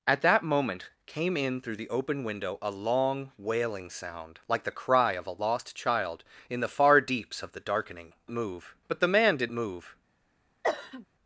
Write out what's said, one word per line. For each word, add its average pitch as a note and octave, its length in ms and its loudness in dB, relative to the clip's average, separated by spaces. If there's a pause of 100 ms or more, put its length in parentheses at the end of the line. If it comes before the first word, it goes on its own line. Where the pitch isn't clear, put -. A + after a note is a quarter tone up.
At C3+ 140 2
that F#3+ 220 4
moment C#3 460 0 (160)
came E3+ 320 -4
in C3 240 -2
through A#2 140 -6
the G#2+ 140 -8
open C3+ 340 -2
window G2+ 380 -4
a G#2 100 -4
long, C3 680 0
wailing G#2+ 520 -2
sound E2+ 580 -12
like A2+ 160 0
the G2+ 80 -4
cry B2 420 4
of F2+ 140 -6
a F#2+ 40 -6
lost G#2 440 -2
child G2+ 480 -2 (260)
in B2 100 -4
the A#2+ 80 0
far C#3+ 340 8
deeps B2+ 420 -4
of F#2+ 80 -12
the - 80 -10
darkening F2+ 540 -4 (160)
move! G#2 460 -6 (120)
But - 120 -4
the F3 80 4
man G3+ 280 4
did A#2+ 160 -2
move. G#2+ 460 -6 (1300)